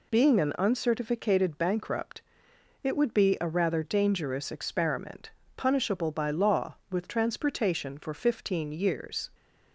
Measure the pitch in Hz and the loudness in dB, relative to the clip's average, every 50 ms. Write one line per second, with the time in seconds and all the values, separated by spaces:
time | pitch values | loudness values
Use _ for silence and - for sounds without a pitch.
0 | _ _ - 226 262 302 262 196 151 147 - - 185 214 247 - - 240 233 226 | _ _ 2 4 6 6 6 6 4 2 0 0 0 0 0 2 0 0 0 0
1 | 226 - 240 220 - 226 196 185 190 175 151 _ 170 180 208 220 - - 131 - | 0 -4 -4 -2 2 2 4 4 4 0 0 _ 0 0 0 -2 -2 -4 -4 -4
2 | - _ - - _ _ _ _ _ _ _ _ _ _ _ _ - 269 - 277 | -4 _ -14 -20 _ _ _ _ _ _ _ _ _ _ _ _ -4 -2 2 2
3 | 294 226 - 208 196 196 190 - - 165 156 175 170 165 165 160 156 - - 202 | 0 2 4 4 4 4 2 0 -2 -2 0 0 0 2 0 -2 -2 0 0 2
4 | 202 202 202 185 165 135 127 139 - - - - - - - 202 170 160 139 127 | 2 2 2 0 -2 -2 -4 -4 -4 -8 -10 -10 -10 -6 -2 -2 0 0 0 -2
5 | - - - - - - - _ _ - - - - 262 277 269 - - 196 - | -6 -10 -14 -16 -18 -20 -20 _ _ -20 -12 -2 0 0 0 0 0 -2 -2 -2
6 | 170 160 151 156 147 151 151 165 196 214 185 131 - - - _ _ _ 185 180 | -2 -4 -2 -2 -2 -2 0 2 2 2 2 2 0 -4 -10 _ _ _ -6 -6
7 | - - - 233 226 233 220 - - 285 - - 233 190 170 - - 135 135 147 | -6 -4 -2 0 0 0 -2 -2 -4 -4 -2 0 0 0 0 -2 -6 -8 -10 -8
8 | - 160 151 - - 240 226 - _ - 196 170 156 147 151 165 196 196 147 - | -8 -10 -10 0 0 0 0 0 _ -4 -4 -2 -2 -4 -4 -2 -2 -2 -2 -2
9 | - - - - - - - _ _ _ _ _ _ _ | -8 -10 -8 -10 -10 -10 -16 _ _ _ _ _ _ _